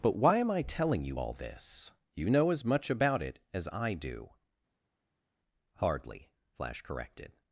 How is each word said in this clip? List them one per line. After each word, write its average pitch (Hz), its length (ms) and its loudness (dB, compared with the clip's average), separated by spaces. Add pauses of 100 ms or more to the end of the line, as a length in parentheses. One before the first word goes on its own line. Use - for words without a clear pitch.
But 113 140 4
why 156 220 6
am 240 120 2
I 190 120 0
telling 147 420 0
you 67 180 -4
all 57 160 -4
this? - 580 -2 (220)
You 98 160 -2
know 147 220 6
as 147 140 0
much 131 260 0
about 135 320 2
it 65 160 -8 (140)
as 90 200 -4
I 113 200 -2
do." 65 380 -8 (1400)
"Hardly," 67 560 -4 (200)
Flash 60 300 -8
corrected. - 500 -10 (180)